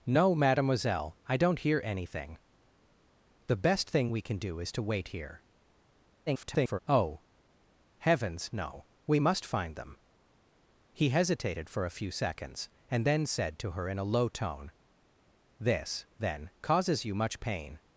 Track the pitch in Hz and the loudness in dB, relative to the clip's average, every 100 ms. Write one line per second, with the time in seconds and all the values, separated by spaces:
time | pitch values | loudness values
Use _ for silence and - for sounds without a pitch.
0 | - 131 190 165 139 131 135 127 120 90 | 4 4 6 6 6 6 4 2 2 0
1 | 76 - - 127 175 175 151 151 110 95 | -2 -10 -2 4 4 4 2 0 0 -4
2 | 87 - 69 85 _ _ _ _ _ _ | -6 -8 -10 -14 _ _ _ _ _ _
3 | _ _ _ _ - 110 156 190 - 156 | _ _ _ _ -2 2 4 2 2 0
4 | 120 113 - 101 101 82 87 - 104 104 | 2 -2 -2 -4 -2 -4 -4 -4 0 -2
5 | - 90 73 - _ _ _ _ _ _ | -2 -8 -10 -14 _ _ _ _ _ _
6 | _ _ - 131 - - 127 98 - 135 | _ _ -4 -4 -2 0 0 -2 2 2
7 | 82 78 _ _ _ _ _ _ _ _ | 2 -4 _ _ _ _ _ _ _ _
8 | 160 160 107 82 - 110 82 69 - _ | 2 2 0 -6 -6 -6 -6 -10 -20 _
9 | - 147 147 190 - 107 85 78 73 73 | 0 4 4 2 -2 -4 -4 -8 -14 -18
10 | _ _ _ _ _ _ _ _ _ - | _ _ _ _ _ _ _ _ _ 0
11 | 147 143 180 175 104 82 - - 87 - | 2 4 2 0 0 -4 -4 -2 -4 -4
12 | 98 - 92 78 69 - - _ _ 120 | -6 -2 -4 -4 -10 -10 -12 _ _ 0
13 | 120 151 151 - 85 78 104 87 90 98 | 2 2 0 -2 -2 -4 -6 -4 -4 -2
14 | 98 120 120 - 95 71 71 _ _ _ | 0 2 0 -2 -4 -4 -12 _ _ _
15 | _ _ _ _ _ _ 107 87 - - | _ _ _ _ _ _ 0 0 -2 -10
16 | - _ 104 76 76 _ - 165 180 147 | -10 _ -4 -4 -10 _ 0 2 2 -2
17 | 110 98 110 - 120 92 73 76 _ | -2 -2 -2 -2 -6 -6 -8 -16 _